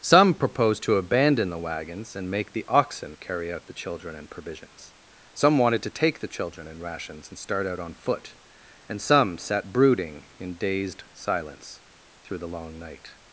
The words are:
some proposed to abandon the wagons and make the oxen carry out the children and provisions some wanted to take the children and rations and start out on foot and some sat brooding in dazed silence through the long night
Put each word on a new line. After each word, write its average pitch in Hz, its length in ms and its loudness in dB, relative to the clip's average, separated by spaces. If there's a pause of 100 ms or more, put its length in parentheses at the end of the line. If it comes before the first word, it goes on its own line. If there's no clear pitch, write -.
some 196 300 8
proposed 113 500 2
to 110 120 4
abandon 117 560 2
the 85 80 -6
wagons 82 560 -6
and 92 140 -6
make 104 240 -4
the 110 140 -4
oxen - 520 0
carry 87 340 -6
out 80 140 -10
the 92 60 -16
children 85 420 -8
and 76 160 -14
provisions - 640 -14 (400)
some 147 240 4
wanted 117 240 4
to - 80 -6
take - 300 0
the - 80 -8
children 82 400 -8
and 80 120 -14
rations 82 480 -10
and - 80 -16
start 98 300 -2
out 90 140 -4
on 85 140 -8
foot - 400 -4 (540)
and 104 120 -6
some 117 380 4
sat 98 340 -4
brooding 95 540 4 (120)
in 90 160 -8
dazed 95 480 -2 (100)
silence 82 680 -6 (420)
through 92 160 -8
the 85 80 -8
long 82 320 -10
night 80 380 -16 (160)